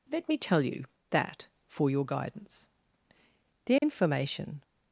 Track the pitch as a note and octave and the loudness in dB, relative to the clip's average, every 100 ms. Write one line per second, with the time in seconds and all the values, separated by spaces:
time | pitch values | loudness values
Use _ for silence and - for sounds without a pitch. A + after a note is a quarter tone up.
0 | _ D#4 - D#4 - E3 C3 - - _ | _ -6 -2 -2 2 2 2 -4 -12 _
1 | _ D#3 - - - _ _ - C#3+ C#3 | _ 0 0 -8 -20 _ _ 0 2 2
2 | C3+ C#3 C3+ G#3+ G3+ - - _ _ _ | -2 -4 -6 -10 -18 -20 -20 _ _ _
3 | _ _ _ _ _ _ - C4 D4 - | _ _ _ _ _ _ 2 2 2 2
4 | E3+ C3+ C#3+ - - D3 _ _ _ | 2 2 -2 -4 -8 -12 _ _ _